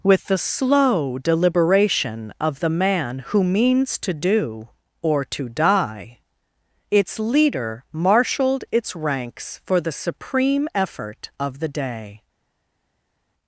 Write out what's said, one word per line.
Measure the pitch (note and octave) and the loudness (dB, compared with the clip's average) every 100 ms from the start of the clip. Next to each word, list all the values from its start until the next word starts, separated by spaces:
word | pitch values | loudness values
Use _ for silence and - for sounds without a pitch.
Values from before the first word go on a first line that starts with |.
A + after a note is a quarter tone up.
With | F#3+ F#3+ | 4 2
the | - F#3+ | 2 -2
slow | - - B3+ C#4+ C4+ G3 C#3 B2+ | -2 -2 2 2 2 2 -2 -2
deliberation | D#3+ E3 F3 F3 E3 G3 G3+ - A#2+ A2 A2 - | 0 2 2 4 4 4 2 0 -4 -6 -10 -4
of | D#3 C#3 | -4 -2
the | E3 | -2
man | E3 F#3+ F#3 B2+ C3 | 0 0 0 -4 -6
who | - G#3 | -2 0
means | F3+ F#3+ B3 B3+ C4 - | 2 2 2 2 0 -4
to | - | -4
do | D#3 F3 G#3+ C3+ A2 A2 _ _ _ | -2 0 0 0 -6 -14 _ _ _
or | E3 D3 | 0 0
to | C3+ - B2 | -2 -6 -6
die, | A#2 D#3+ F#3+ B2 G#2+ G#2 B2 _ _ _ _ _ _ _ | 2 2 2 0 -6 -14 -18 _ _ _ _ _ _ _
its | G#3 G3 - | 0 2 -4
leader | A3 C#4 D4+ D#3 A2+ A2+ _ | 0 2 2 0 -6 -6 _
marshaled | D#3 F3+ A3 B3 - C4 C4+ - | -2 4 4 4 0 0 0 0
its | A#3 - | -2 -2
ranks | E3+ D3+ C3+ B2 - - - | -4 -2 -2 -4 -12 -16 -16
for | - F#3 | 0 0
the | D#3+ | 0
supreme | - - - - C4 C4+ C#4 D4+ | -4 -6 -8 -4 0 2 2 0
effort | G3+ F#3+ - G#2+ - - - | -2 -2 -4 -10 -10 -16 -6
of | C#3 C3+ | -6 -4
the | D#3 | -4
day. | C#3+ C3 A#2 G#2 G#2+ _ _ _ _ _ _ _ _ _ _ _ _ | -2 -4 -6 -10 -16 _ _ _ _ _ _ _ _ _ _ _ _